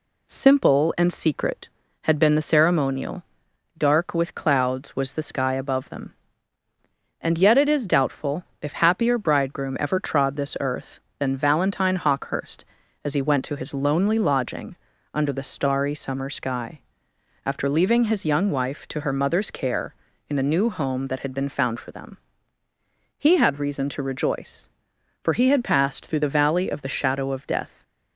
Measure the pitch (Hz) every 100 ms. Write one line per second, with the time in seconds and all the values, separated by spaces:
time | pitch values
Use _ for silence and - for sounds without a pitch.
0 | _ _ _ - 269 285 156 139 156 -
1 | 175 - 165 - - - - _ _ _
2 | - 151 151 151 - 151 165 170 135 135
3 | - - _ _ _ _ _ _ 147 151
4 | - 170 170 - 165 139 127 131 - -
5 | 131 - - - 131 131 139 131 - -
6 | - _ _ _ _ _ _ _ _ _
7 | _ _ 170 165 190 247 294 294 208 143
8 | 131 - 143 160 - _ 151 - 170 175
9 | 233 240 185 143 139 143 135 131 143 190
10 | - 151 139 143 139 - 135 139 - -
11 | _ _ 135 135 143 156 196 - 185 185
12 | 151 139 - - - - _ _ _ _
13 | 147 139 139 143 - 139 135 139 143 160
14 | 202 220 180 135 127 - - - _ _
15 | _ 151 147 135 135 - 139 139 143 151
16 | - 135 135 - 131 127 117 156 _ _
17 | _ _ _ _ - 139 139 151 190 240
18 | 220 214 196 151 202 139 127 139 - 147
19 | 143 135 139 175 208 - 131 101 - _
20 | _ _ _ 143 139 165 226 190 135 131
21 | 135 131 135 131 139 - 123 113 - -
22 | - - _ _ _ _ _ _ _ _
23 | _ _ 302 359 190 143 143 143 139 -
24 | 135 131 147 - - - - _ _ _
25 | _ _ - 151 254 277 233 147 139 -
26 | - 139 143 147 147 175 185 - 147 -
27 | 135 135 135 135 - - - _ _ _
28 | _